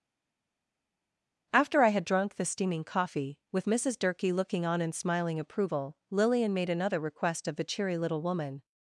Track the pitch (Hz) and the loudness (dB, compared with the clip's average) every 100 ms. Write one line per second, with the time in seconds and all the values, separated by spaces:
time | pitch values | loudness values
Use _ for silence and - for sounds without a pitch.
0 | _ _ _ _ _ _ _ _ _ _ | _ _ _ _ _ _ _ _ _ _
1 | _ _ _ _ _ 240 294 311 233 202 | _ _ _ _ _ 4 4 6 6 4
2 | 170 190 202 - 180 - 190 160 160 190 | 2 0 0 -4 -6 -2 -2 -2 -2 -2
3 | 180 151 139 143 _ 190 202 233 277 220 | -2 -4 -6 -10 _ -4 0 0 0 0
4 | 185 175 185 180 190 180 170 170 165 - | -2 0 0 0 0 -2 0 0 -2 -2
5 | 180 175 170 160 156 - 196 147 139 - | -2 -2 -2 -4 -6 -4 -2 -2 -4 -12
6 | _ 196 220 247 220 190 180 170 190 180 | _ 2 2 4 2 0 0 0 0 0
7 | 156 - 175 165 - 151 165 - 190 170 | -4 -2 -2 -2 -6 -4 -6 -2 -2 -2
8 | 165 156 170 180 143 135 _ _ | -2 -2 -2 -2 -4 -10 _ _